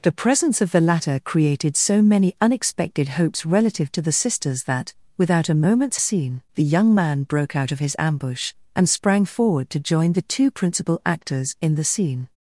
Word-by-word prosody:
The 175 - +3
presence 255 - +1
of 200 -5 0
the 175 - +4
latter 165 -4 +1
created 150 0 0
so 205 0 +4
many 200 -3 +4
unexpected 175 - 0
hopes 160 +3 -2
relative 180 -5 0
to 175 - -4
the 160 -1 -2
sisters 145 - 0
that, 130 -1 -5 0.2
without 170 -3 +1
a 165 - +1
moment's 220 - +2
scene, 130 - -1
the 150 - 0
young 180 +9 +4
man 150 -7 0
broke 145 +1 -3
out 135 -2 -2
of 145 - -5
his 145 -1 -3
ambush, 140 -5 -3 0.2
and 180 -2 +3
sprang 200 +4 +2
forward 175 - -1
to 155 - -5
join 165 +3 +1
the 180 -2 -2
two 270 +1 +1
principal 175 -4 -2
actors 140 -5 -3
in 160 -2 0
the 155 0 -3
scene. 135 - -1
165 Hz, 185 wpm, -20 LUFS, 145-195 Hz, 0.2 s, the